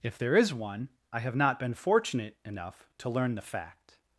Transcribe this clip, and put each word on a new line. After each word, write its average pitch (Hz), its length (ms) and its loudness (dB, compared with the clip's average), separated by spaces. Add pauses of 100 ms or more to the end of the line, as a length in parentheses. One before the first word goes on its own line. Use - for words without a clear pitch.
If 113 140 -4
there 127 180 2
is 208 180 6
one, 110 360 -6 (220)
I 117 80 -4
have 120 160 -4
not 135 240 4
been 123 140 -2
fortunate 151 600 2 (100)
enough 95 420 -10 (120)
to 127 100 -4
learn 123 260 2
the 98 60 -6
fact. - 560 -10 (200)